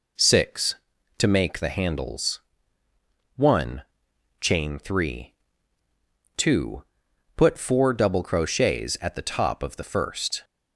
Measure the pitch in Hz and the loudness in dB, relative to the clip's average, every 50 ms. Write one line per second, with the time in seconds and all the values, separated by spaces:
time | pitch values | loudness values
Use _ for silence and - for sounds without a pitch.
0 | _ _ _ - - - - 92 - - _ - - - - - _ _ _ _ | _ _ _ 0 2 4 4 4 2 0 _ -6 -6 -6 -6 -8 _ _ _ _
1 | _ _ _ _ - 107 98 95 92 85 - - - 76 - 101 92 87 78 69 | _ _ _ _ 2 4 4 4 2 0 -2 -6 -6 -4 -2 -2 -2 -2 -2 -4
2 | 67 - 55 - - - - - _ _ _ _ _ _ _ _ _ _ _ _ | -6 -8 -8 -6 -6 -6 -6 -6 _ _ _ _ _ _ _ _ _ _ _ _
3 | _ _ _ _ _ _ _ - 135 151 127 87 65 58 64 71 - _ _ _ | _ _ _ _ _ _ _ 2 4 4 4 4 2 -2 -8 -10 -14 _ _ _
4 | _ _ _ _ _ _ _ _ - - 95 82 76 76 73 71 _ - 98 95 | _ _ _ _ _ _ _ _ 0 0 0 0 0 -4 -8 -10 _ -2 -2 -2
5 | 85 71 62 60 - - _ _ _ _ _ _ _ _ _ _ _ _ _ _ | 0 -2 -4 -10 -14 -18 _ _ _ _ _ _ _ _ _ _ _ _ _ _
6 | _ _ _ _ _ _ _ - - 165 135 85 64 55 50 - - _ _ _ | _ _ _ _ _ _ _ -2 0 2 2 2 0 -4 -10 -14 -16 _ _ _
7 | _ _ _ _ _ _ _ - 160 156 - - - - 131 127 135 131 123 110 | _ _ _ _ _ _ _ 4 4 4 4 0 -2 0 2 4 4 2 2 2
8 | 113 98 92 92 85 - - 85 80 - - - 131 101 67 57 57 58 - - | 2 2 2 0 -2 0 0 0 0 -2 0 0 2 2 2 -2 -4 -8 -8 -6
9 | - 87 - - - - - - 107 65 57 _ - 71 - - - - - 101 | -6 -6 -6 -6 -10 -6 -2 -2 -2 -2 -2 _ -8 -10 -8 -12 -14 -4 -4 -4
10 | - - - - - - - - - _ _ _ _ _ _ | -4 -4 -6 -8 -6 -6 -8 -8 -12 _ _ _ _ _ _